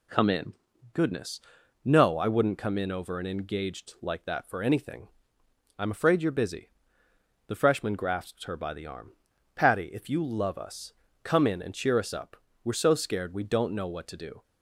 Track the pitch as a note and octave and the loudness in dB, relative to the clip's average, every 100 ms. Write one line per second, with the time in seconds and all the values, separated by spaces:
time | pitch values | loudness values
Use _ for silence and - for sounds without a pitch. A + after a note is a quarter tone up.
0 | _ - G#2 F2+ - - _ _ A#2+ - | _ 2 4 2 -4 -14 _ _ -8 -2
1 | D3+ E2+ - - - - _ _ B2 D#3 | 0 -2 -10 -14 -16 -20 _ _ 4 6
2 | A2+ D#2+ G2+ A2+ G#2+ G2 A2 G2+ F#2+ F#2 | 6 4 2 2 2 0 -2 -2 -2 -4
3 | F2+ F2+ F#2 G2 G2 G2+ F#2+ F2 - - | -6 -6 -4 -6 -4 -4 -4 -8 -16 -10
4 | E2+ E2 - D#2+ - F#2 A2 C#3+ - - | -6 -6 -4 -6 -6 -4 0 0 -2 -16
5 | - _ _ _ _ _ _ - G#2 G#2+ | -18 _ _ _ _ _ _ -6 -6 2
6 | D#3 F3+ D#3+ C#3 G#2 E2 - _ _ _ | 2 4 0 0 -2 -4 -14 _ _ _
7 | _ _ _ _ _ A2 C#3 C3+ A2 G2+ | _ _ _ _ _ 4 4 4 -2 -2
8 | F#2 F2+ - - - E2 D#2 D2+ D#2 B1+ | -2 -2 -6 -16 -10 -6 -6 -8 -12 -14
9 | A#1 _ _ _ _ - C#3+ G#2 E2 G2+ | -16 _ _ _ _ 4 4 4 -2 -10
10 | - D3+ D3+ A2 G2 - - - - _ | -4 -2 -2 -2 -2 -4 -12 -12 -16 _
11 | _ _ - E3 C3+ F2+ E2+ - C3 A#2+ | _ _ 2 4 4 2 -6 -4 0 0
12 | G2 D2+ C#2 - _ _ A#2 A#2 D#3+ - | 0 -8 -10 -20 _ _ -6 2 4 4
13 | - G2 F2+ F#2+ G#2 A#2 A2+ G#2 F#2 E2+ | 0 -4 -4 -6 0 0 0 -2 -4 -8
14 | - F2 D#2+ - _ _ | -10 -12 -12 -14 _ _